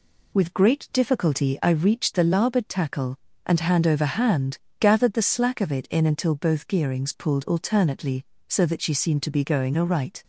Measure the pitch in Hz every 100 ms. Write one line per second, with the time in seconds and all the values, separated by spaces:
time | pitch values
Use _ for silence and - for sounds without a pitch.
0 | _ _ _ 202 175 - 202 285 - 247
1 | 247 262 165 139 135 135 175 160 185 233
2 | - - 170 190 240 247 - 190 156 -
3 | 131 131 - - - 165 165 175 165 147
4 | 147 185 240 156 135 - - _ 208 214
5 | 240 226 - - 247 254 170 135 - 165
6 | 160 151 170 147 165 160 - 185 139 131
7 | 135 - 156 143 - 170 - 214 165 135
8 | 143 131 - - _ - 170 160 - 147
9 | - 147 147 143 139 143 131 156 175 170
10 | 139 -